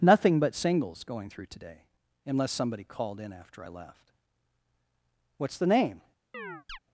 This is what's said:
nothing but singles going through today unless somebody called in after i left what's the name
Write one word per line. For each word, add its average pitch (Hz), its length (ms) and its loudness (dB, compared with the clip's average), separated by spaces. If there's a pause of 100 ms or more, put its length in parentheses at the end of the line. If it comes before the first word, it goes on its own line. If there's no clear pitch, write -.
nothing 180 380 8
but 147 160 0
singles 160 480 0
going 110 260 -10
through 98 200 -14
today 82 360 -18 (420)
unless 135 280 0
somebody 113 320 -4
called 104 340 -8
in 104 140 -10
after 90 320 -18
i 87 60 -14
left 85 440 -18 (1200)
what's 139 200 -4
the 175 100 0
name 185 400 2 (880)